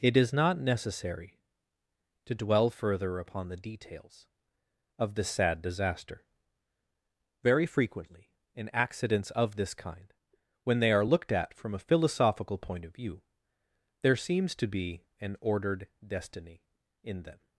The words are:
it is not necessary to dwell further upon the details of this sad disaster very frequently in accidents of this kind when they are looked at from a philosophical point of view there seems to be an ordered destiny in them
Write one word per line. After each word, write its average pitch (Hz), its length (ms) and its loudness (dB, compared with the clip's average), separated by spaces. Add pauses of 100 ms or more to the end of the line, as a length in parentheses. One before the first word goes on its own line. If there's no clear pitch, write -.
it 123 160 6
is 123 160 6
not 165 240 4
necessary 98 840 -4 (840)
to - 80 -6
dwell 107 380 4
further 95 480 -2
upon 90 300 -8
the 90 60 -8
details 98 720 -16 (720)
of 104 160 -2
this 104 160 -2
sad 82 320 2
disaster 90 640 -4 (1160)
very 139 240 4
frequently 92 680 -4 (220)
in 110 180 -8
accidents 113 580 0
of 113 260 -2
this 101 180 -4
kind 92 360 -14 (520)
when 120 160 2
they 113 120 4
are 104 140 6
looked 147 280 2
at - 220 0
from 104 200 -8
a 98 40 -6
philosophical 123 800 2
point 87 280 -8
of 82 80 -18
view 104 260 -10 (800)
there 131 160 6
seems 180 400 -2
to 117 120 -2
be 90 360 -4 (160)
an 101 220 -6
ordered 101 480 -2 (160)
destiny 85 560 -10 (420)
in 95 200 -8
them - 160 -18 (200)